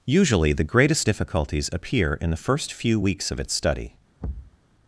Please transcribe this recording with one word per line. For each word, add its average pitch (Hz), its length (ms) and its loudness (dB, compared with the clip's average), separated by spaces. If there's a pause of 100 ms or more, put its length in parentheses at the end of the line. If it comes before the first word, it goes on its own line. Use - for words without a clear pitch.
Usually 123 460 4
the 73 120 0
greatest 139 440 2
difficulties 78 680 -2
appear 85 480 -2
in 82 100 -2
the 80 60 -2
first - 360 -4
few 110 280 0
weeks 98 320 -2
of 64 80 -6
its - 140 -6
study. 60 440 -4 (920)